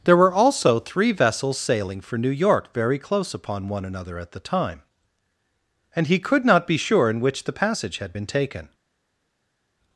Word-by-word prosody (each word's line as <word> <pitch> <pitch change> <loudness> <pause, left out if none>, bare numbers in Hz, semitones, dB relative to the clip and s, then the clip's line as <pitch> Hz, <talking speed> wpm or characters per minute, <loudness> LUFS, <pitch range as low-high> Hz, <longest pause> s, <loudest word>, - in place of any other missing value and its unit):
There 175 0 +7
were 185 +1 +6
also 220 - +4
three 195 - 0
vessels 135 - 0
sailing 95 -6 -2
for 120 +6 -8
New 120 +3 -1
York 185 +9 +1
very 120 +3 0
close 195 +6 -3
upon 100 -2 -8
one 100 -1 -6
another 90 -2 -10
at 85 0 -12
the - - -14
time, - - -4 1.1
and 165 -2 0
he 185 +2 +3
could 285 +10 +1
not 175 -8 +5
be 170 -2 +1
sure 115 - +3
in 110 +1 -2
which 135 +2 -1
the - - -6
passage 205 +2 -3
had 100 +1 -11
been 105 0 -9
taken. 140 +5 -4
135 Hz, 180 wpm, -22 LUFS, -, 1.1 s, There